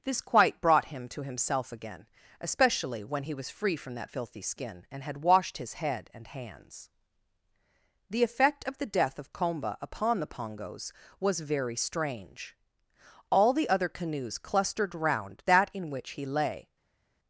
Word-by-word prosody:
This 265 Hz, -2 st, -1 dB
quite 210 Hz, -3 st, +5 dB
brought 160 Hz, -3 st, +6 dB
him 130 Hz, -5 st, -10 dB
to 145 Hz, -, -8 dB
himself 130 Hz, -1 st, -2 dB
again, 110 Hz, -1 st, -12 dB, 0.3 s
especially 170 Hz, -, +2 dB
when 140 Hz, +5 st, -4 dB
he 155 Hz, +2 st, -6 dB
was 135 Hz, -1 st, -8 dB
free 200 Hz, -5 st, -1 dB
from 130 Hz, -4 st, -11 dB
that 120 Hz, -, -8 dB
filthy 115 Hz, -5 st, -8 dB
skin 90 Hz, -1 st, -6 dB
and 135 Hz, 0 st, -9 dB
had 145 Hz, +1 st, -8 dB
washed 185 Hz, 0 st, +5 dB
his -, -, -8 dB
head -, -, -4 dB
and 115 Hz, 0 st, -16 dB
hands. 120 Hz, -6 st, -13 dB, 1.2 s
The 230 Hz, +4 st, -1 dB
effect 265 Hz, +5 st, +3 dB
of 270 Hz, -, -5 dB
the 285 Hz, -, -3 dB
death 135 Hz, -, +1 dB
of 145 Hz, -1 st, -12 dB
Komba 170 Hz, -5 st, -2 dB
upon 215 Hz, +9 st, -1 dB
the 150 Hz, -, -4 dB
Pongos 110 Hz, -3 st, -9 dB, 0.3 s
was 195 Hz, -3 st, +1 dB
very 140 Hz, -6 st, -2 dB
strange. 130 Hz, -, -4 dB, 0.7 s
All 210 Hz, +6 st, +7 dB
the 310 Hz, +3 st, 0 dB
other 185 Hz, -2 st, +2 dB
canoes 145 Hz, -11 st, -5 dB
clustered 195 Hz, -1 st, 0 dB
round 110 Hz, -, -1 dB
that 185 Hz, +1 st, +7 dB
in 180 Hz, -6 st, -7 dB
which 130 Hz, -3 st, -7 dB
he 140 Hz, -, -7 dB
lay. 150 Hz, +2 st, -2 dB
150 Hz, 165 wpm, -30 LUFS, 125-190 Hz, 1.2 s, All